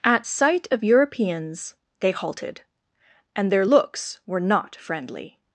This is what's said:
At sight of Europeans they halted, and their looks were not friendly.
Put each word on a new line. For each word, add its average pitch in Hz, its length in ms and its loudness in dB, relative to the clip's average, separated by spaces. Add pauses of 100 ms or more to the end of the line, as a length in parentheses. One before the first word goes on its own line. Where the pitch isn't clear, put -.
At 233 220 2
sight 330 480 0
of 233 120 0
Europeans 202 920 0 (240)
they 185 140 0
halted, - 480 -8 (760)
and 196 160 0
their 196 140 4
looks - 640 2
were 185 160 -4
not 190 340 0
friendly. 127 640 -12 (160)